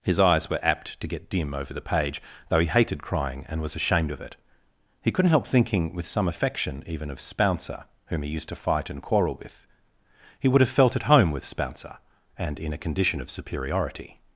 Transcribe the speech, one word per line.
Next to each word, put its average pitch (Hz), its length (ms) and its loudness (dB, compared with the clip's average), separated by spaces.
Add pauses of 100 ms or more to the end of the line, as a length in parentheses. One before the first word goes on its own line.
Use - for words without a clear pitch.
His 87 160 2
eyes 87 300 4
were 82 140 -2
apt - 360 -2
to - 80 -6
get 78 220 -8
dim 76 240 -2
over 69 200 -8
the 71 80 -8
page, 76 400 -2 (280)
though 82 100 2
he 82 80 2
hated 110 360 0
crying, 69 440 -4
and 80 140 -4
was 78 140 -6
ashamed 82 340 0
of 73 100 -6
it; - 160 -14 (640)
he 113 120 0
couldn't 180 180 2
help 151 160 4
thinking 98 480 2
with 87 140 -4
some 98 200 0
affection - 600 -4
even 76 240 -6
of 67 100 -8
Spouncer, - 640 0 (220)
whom 78 160 -2
he 73 60 -4
used 78 200 -4
to - 60 -8
fight 78 340 -2
and 69 100 -8
quarrel 87 360 0
with; - 320 -18 (720)
he - 80 0
would 131 140 6
have 127 140 2
felt 131 200 6
at 120 80 -2
home 120 260 6
with 71 160 -4
Spouncer, - 540 -6 (360)
and 78 240 -4
in 78 140 -4
a 73 80 -8
condition 80 400 -2
of 64 80 -10
superiority. 76 920 -4 (160)